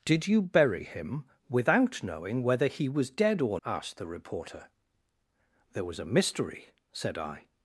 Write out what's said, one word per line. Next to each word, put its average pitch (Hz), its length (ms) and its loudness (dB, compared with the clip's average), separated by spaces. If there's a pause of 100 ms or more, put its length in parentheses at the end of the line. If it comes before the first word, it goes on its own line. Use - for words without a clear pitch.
"Did 160 220 2
you 214 160 4
bury 147 420 4
him 104 420 -8 (220)
without 160 540 2
knowing 95 400 -4
whether 127 260 2
he 135 220 -2
was 135 220 0
dead 208 280 0
or?" 104 260 0
asked 95 320 -6
the 87 100 -10
reporter. 82 640 -10 (1040)
"There 101 100 -4
was 87 160 -8
a 80 60 -6
mystery," 120 640 0 (260)
said 85 240 -6
I. 76 300 -8 (160)